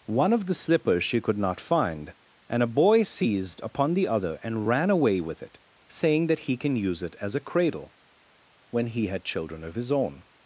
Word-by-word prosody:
One 135 - +2
of 230 -4 +1
the 185 - 0
slippers 160 - +2
she 120 - +1
could 110 -1 -1
not 95 -3 -1
find, 85 - -1 0.4
and 120 +1 0
a 120 - +4
boy 210 - +6
seized 95 - -1
upon 140 +8 0
the 190 +1 +2
other 100 -8 -2
and 115 -1 -3
ran 135 - +3
away 145 - +3
with 80 -1 -8
it, - - -17 0.3
saying 160 0 +2
that 160 -1 +2
he 135 -5 -2
can 140 +2 -1
use 95 -6 -2
it 85 - -7
as 100 +3 -5
a - - +1
cradle, 175 -1 -1 0.8
when 120 0 -1
he 115 -2 -2
had 95 -2 -6
children 80 -2 -5
of 80 +4 -11
his 120 +3 -4
own. 130 - -1
120 Hz, 205 wpm, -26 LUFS, 95-155 Hz, 0.8 s, boy